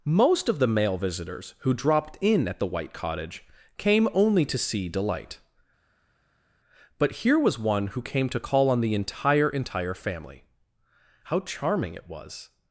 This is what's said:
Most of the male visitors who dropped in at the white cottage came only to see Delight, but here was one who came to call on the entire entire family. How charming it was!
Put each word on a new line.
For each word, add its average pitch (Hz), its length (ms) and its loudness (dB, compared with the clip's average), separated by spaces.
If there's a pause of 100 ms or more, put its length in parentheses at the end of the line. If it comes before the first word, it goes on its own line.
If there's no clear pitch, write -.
Most 240 460 4
of 190 80 0
the 131 100 4
male 107 300 2
visitors 90 640 -6
who 131 140 0
dropped 151 480 0
in 190 260 2
at 87 120 -6
the 101 80 0
white 82 260 -6
cottage 80 500 -6 (340)
came 214 360 2
only 196 320 4
to - 120 -6
see 98 300 -4
Delight, 92 520 -4 (1600)
but - 300 0
here 285 120 6
was 165 200 2
one 104 300 0
who 123 120 -6
came 131 280 -2
to 123 100 -4
call 135 300 2
on 123 100 2
the 113 160 0
entire 143 540 0
entire 95 460 -4
family. 73 500 -10 (800)
How 180 160 -2
charming 143 540 -4
it - 120 -14
was! - 440 -14 (200)